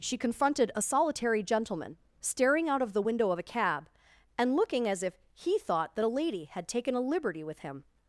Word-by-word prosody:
She 250 - -2
confronted 255 +1 +2
a 210 - -1
solitary 240 -3 +2
gentleman, 195 -7 -2 0.2
staring 290 +5 +3
out 275 -1 +2
of 240 -6 -1
the 210 -2 +2
window 225 -1 +2
of 175 - 0
a - - -4
cab, 230 +2 -1 0.5
and 245 +3 +3
looking 295 - +2
as 195 -2 -1
if 185 -1 -3 0.2
he 370 +5 0
thought 160 - -2
that 215 - +1
a 225 - +4
lady 270 - -2
had 175 +2 -10
taken 245 +1 -1
a - - +1
liberty 250 - -2
with 155 -1 -10
him. 140 0 -11
235 Hz, 210 wpm, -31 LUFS, 190-270 Hz, 0.5 s, a